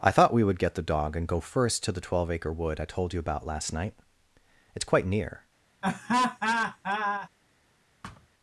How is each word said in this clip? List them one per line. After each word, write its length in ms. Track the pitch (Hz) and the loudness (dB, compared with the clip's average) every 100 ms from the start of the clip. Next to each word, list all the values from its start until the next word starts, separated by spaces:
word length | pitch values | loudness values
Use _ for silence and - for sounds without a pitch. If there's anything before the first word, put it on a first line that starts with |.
I 60 | 98 | 6
thought 240 | 120 180 | 6 6
we 100 | 117 | 6
would 140 | 101 92 | 4 2
get 160 | 90 | 0
the 80 | - | 0
dog 340 | 80 78 76 | 0 0 0
and 120 | 82 82 | -2 -2
go 120 | 87 | -2
first 440 | - 135 120 - | -2 0 0 0
to 80 | - | -4
the 100 | 90 | -6
Twelve 300 | - 90 85 | -2 0 0
Acre 200 | 82 78 | -2 -4
Wood 280 | 80 82 76 | -2 -4 -4
I 60 | |
told 280 | 78 - 90 | -4 -2 -2
you 60 | 90 | -2
about 260 | 80 73 | -4 -4
last 260 | 78 78 - | -4 -6 -4
night. 220 | 80 92 - _ _ _ _ _ _ _ | -4 -6 -8 _ _ _ _ _ _ _
It's 100 | - | -10
quite 200 | - 151 | 2 2
near." 400 | 92 104 87 - _ _ _ _ 196 - - 240 247 - 220 226 214 - 190 208 208 202 180 _ _ _ _ _ _ _ - - _ _ | 2 -2 -2 -10 _ _ _ _ -4 -4 0 2 2 0 -2 0 -2 -6 -6 -4 -2 -4 -8 _ _ _ _ _ _ _ -20 -20 _ _